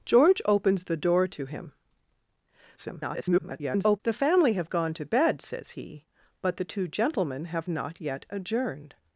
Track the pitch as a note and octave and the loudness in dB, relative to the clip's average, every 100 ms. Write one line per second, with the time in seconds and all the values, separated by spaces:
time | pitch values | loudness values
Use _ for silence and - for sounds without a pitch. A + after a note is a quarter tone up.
0 | - A#3+ D#4+ F#4+ - G3+ G3 F#3+ - D#3+ | 6 6 8 6 4 4 4 2 0 0
1 | F3 F3+ F#3 - C3 D3+ D3+ _ _ _ | 2 2 2 -4 -8 -8 -10 _ _ _
2 | _ _ _ _ _ _ - - - D3+ | _ _ _ _ _ _ -20 -12 -12 -8
3 | C3+ D#3 - F3 - - C#3+ G3 G#3+ G#3 | -6 -4 2 2 2 -6 -2 0 2 0
4 | A3+ A3 C#4 F#4 D4 F#3+ E3 F3 E3 E3 | -2 0 2 4 4 2 -2 -2 -2 -4
5 | C#3+ A#3+ D#4+ D3 - - - - - D3+ | -2 2 2 0 -6 -10 -8 -12 -12 -14
6 | _ _ _ _ F#3 F3+ F3+ G3+ F3 - | _ _ _ _ -4 -2 -6 -4 -4 0
7 | B3+ C4+ D#3 C3 E3 E3 E3+ D#3 C3 - | 0 0 -2 -4 -4 -4 -2 -4 -4 -6
8 | D3+ C3+ - G3+ F3+ A3+ B3+ D3 D3 - | -6 -6 -6 -8 -2 -2 -2 -6 -14 -20
9 | _ | _